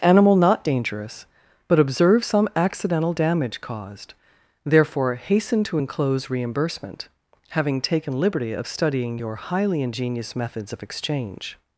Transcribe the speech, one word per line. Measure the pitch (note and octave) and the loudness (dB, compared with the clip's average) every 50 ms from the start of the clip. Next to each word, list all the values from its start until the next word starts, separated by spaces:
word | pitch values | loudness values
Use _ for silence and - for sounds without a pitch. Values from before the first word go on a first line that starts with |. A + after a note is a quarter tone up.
Animal | - F3 F3+ G3+ G3+ G3+ G3+ | 6 8 8 8 8 8 6
not | F#3+ E3+ F3+ G#3 - - | 6 6 4 4 2 0
dangerous, | D#3 C3+ B2+ A2+ - G#2 G#2+ G#2 A2 - - - _ _ _ _ _ _ _ _ | -2 0 0 -2 -4 -6 -8 -10 -10 -14 -18 -20 _ _ _ _ _ _ _ _
but | _ F3 D#3 | _ 4 4
observe | D3 C3+ B2+ - F3 F3 G#3 A#3+ A3+ | 4 2 2 4 4 6 6 4 2
some | - - G#3 G#3+ - _ | 0 0 0 0 2 _
accidental | E3 E3+ F#3+ - - - F#3 F3 D#3+ D#3+ E3+ E3+ | 0 -2 -2 -2 -4 -4 -2 0 0 0 0 0
damage | D#3+ D#3 D#3+ E3+ E3+ C#3 A2+ - - | 0 0 0 2 0 -2 -2 -6 -10
caused, | - - A#2 G#2+ G2+ G2 G#2 - - - - _ _ _ _ _ _ _ _ _ _ | -10 -10 -10 -8 -8 -12 -14 -16 -18 -20 -20 _ _ _ _ _ _ _ _ _ _
therefore | D3+ D#3 D#3 D3+ - - C#3+ C3+ B2+ B2 | 4 4 4 4 4 0 -2 0 0 -2
hasten | B2 - - G3 A3 G#3+ - A#3+ A3 G#3 | -4 0 0 0 0 2 0 0 0 0
to | - - | 0 -2
enclose | D#3 C#3 C3 - - C#3+ C3+ C3+ C3+ - - | -4 -4 -4 -2 -2 0 0 0 -2 -2 -4
reimbursement, | C3 B2+ B2 A#2+ A2+ C#3 D#3 E3 - - - G2 - - - _ _ _ _ _ _ _ _ _ | -4 -4 -2 -2 -2 -2 -2 -2 -4 -10 -12 -14 -14 -14 -16 _ _ _ _ _ _ _ _ _
having | - D#3+ D3 D3 C3+ C3 | -4 -2 -2 0 -2 -2
taken | - - E3 D#3+ - D3+ C3 C3 | -2 -2 -2 -2 -2 -2 -4 0
liberty | E3 G#3 F#3+ D3+ B2 A2+ | 0 0 0 -2 -4 -4
of | A2 - A#2+ - | -4 -6 -6 -8
studying | - - E3+ D#3 C#3 C3 B2 A#2+ A#2 | -4 -2 -2 0 0 -2 -4 -4 -6
your | A#2 A#2 A2 A2 | -6 -6 -8 -8
highly | A2 - - F3+ F#3+ G#3 G3+ F3+ D3+ | -10 -8 -4 -2 0 0 0 0 0
ingenious | C3+ B2 A2+ A#2+ B2+ B2 B2 A#2+ A2+ - - | -2 -2 -2 -4 -4 -2 -4 -4 -6 -6 -6
methods | B2 A#2+ A2+ - A2+ G#2 - | -6 -6 -4 -6 -8 -8 -8
of | G2+ - | -10 -12
exchange. | - - - - - - D3+ C#3 A#2+ G2+ - - - - - _ _ _ _ | -10 -12 -12 -10 -6 -4 -4 -4 -4 -6 -10 -12 -14 -16 -16 _ _ _ _